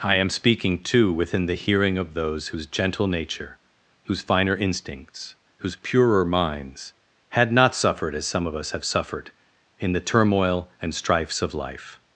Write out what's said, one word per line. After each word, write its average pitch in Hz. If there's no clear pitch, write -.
I 98
am 95
speaking, 98
too, 110
within 85
the 87
hearing 98
of 82
those 78
whose 80
gentle 98
nature, 80
whose 95
finer 95
instincts, 87
whose 95
purer 113
minds, 76
had 120
not 127
suffered 82
as 78
some 87
of 78
us 78
have 92
suffered -
in 90
the 90
turmoil 98
and 82
strifes -
of 82
life. 67